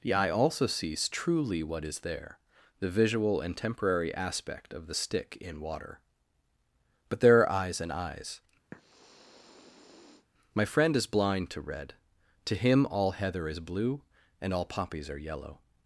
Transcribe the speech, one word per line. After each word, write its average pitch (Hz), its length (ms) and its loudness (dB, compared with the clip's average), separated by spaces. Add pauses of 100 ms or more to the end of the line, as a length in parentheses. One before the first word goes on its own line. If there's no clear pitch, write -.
The 123 120 0
eye 98 160 4
also 127 380 2
sees - 420 -4
truly 135 540 0
what 78 220 -4
is 76 140 -6
there, - 400 -8 (400)
the 98 100 -2
visual 107 520 4
and 87 140 -4
temporary 92 600 0
aspect - 580 -6
of 80 140 -10
the 80 80 -8
stick - 460 -4
in 80 200 -10
water. 78 400 -8 (1080)
But - 100 -2
there 117 200 10
are - 100 4
eyes 92 320 -2
and 85 100 -6
eyes. 80 480 -8 (2250)
My 107 100 2
friend 151 320 4
is 117 100 2
blind 98 440 2
to 76 100 -8
red. 71 340 -8 (520)
To 110 80 0
him 127 320 4
all 98 260 2
heather 90 340 -4
is 78 140 -6
blue 107 420 -4 (380)
and 95 120 -2
all 87 120 0
poppies 78 460 -6
are 71 80 -8
yellow. 76 420 -10 (240)